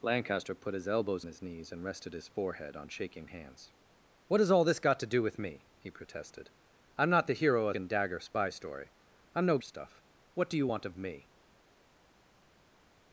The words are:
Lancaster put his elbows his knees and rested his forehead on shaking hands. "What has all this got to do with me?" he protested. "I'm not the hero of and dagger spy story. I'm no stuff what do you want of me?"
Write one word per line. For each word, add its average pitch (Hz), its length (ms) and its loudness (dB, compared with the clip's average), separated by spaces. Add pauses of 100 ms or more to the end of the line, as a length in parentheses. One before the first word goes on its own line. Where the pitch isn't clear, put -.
Lancaster 110 520 0
put - 180 -6
his 95 140 -4
elbows 101 380 0
his 82 160 -12
knees 85 320 -10
and 85 100 -10
rested 92 300 -8
his 82 160 -12
forehead 82 480 -6
on 71 120 -12
shaking 87 400 -10
hands. 76 440 -18 (540)
"What 208 140 4
has 185 100 4
all 175 140 8
this 160 140 4
got 139 200 4
to 120 80 -6
do 120 160 4
with 107 160 -2
me?" 85 260 -8 (140)
he - 100 -14
protested. - 640 -14 (480)
"I'm 151 100 4
not 175 180 4
the 139 60 2
hero 120 360 4
of 101 80 0
and 92 140 -4
dagger 98 300 0
spy 101 280 0
story. 71 420 -8 (460)
I'm 175 100 2
no 160 160 4
stuff - 400 -14 (340)
what 175 140 0
do 170 80 -2
you 139 100 2
want 113 200 -2
of 90 120 -8
me?" 90 320 -10 (1800)